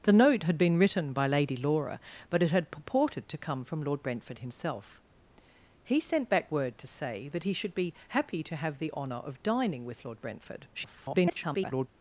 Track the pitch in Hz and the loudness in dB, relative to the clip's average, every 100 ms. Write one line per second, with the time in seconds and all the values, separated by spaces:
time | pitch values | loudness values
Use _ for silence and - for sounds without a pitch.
0 | - 208 269 240 160 156 175 170 196 196 | 8 8 8 6 2 4 4 6 4 4
1 | 147 131 139 143 143 127 143 156 139 - | -2 0 2 2 2 0 0 0 -2 -8
2 | - - - 175 175 180 165 - - 262 | -12 -20 -2 2 4 2 0 -12 -2 2
3 | 294 - - - - 135 123 156 143 143 | 2 0 -10 -10 -4 -6 -4 -4 -2 -2
4 | 139 120 - 120 127 120 170 113 - - | -4 -6 -8 -12 -10 -6 -6 -6 -12 -20
5 | _ _ _ - _ _ _ _ - 277 | _ _ _ -20 _ _ _ _ -2 -2
6 | - 320 247 185 - 151 127 113 - - | 2 -2 2 0 2 -2 -2 -4 -16 -8
7 | 135 104 139 170 190 180 202 185 175 - | -6 -6 -6 -4 -2 -4 -4 -4 -4 -6
8 | - 262 - 170 151 156 160 139 156 143 | -4 -2 -2 -6 -6 -4 -6 -4 -6 -6
9 | 135 120 - 131 208 240 240 135 120 123 | -6 -8 -10 -6 -2 0 0 -2 -8 -10
10 | 127 113 120 107 - - 139 - - - | -12 -10 -10 -10 -12 -16 -14 -14 -14 -12
11 | - 160 175 - 170 120 95 131 127 _ | -2 2 2 0 -4 -4 -2 -4 -4 _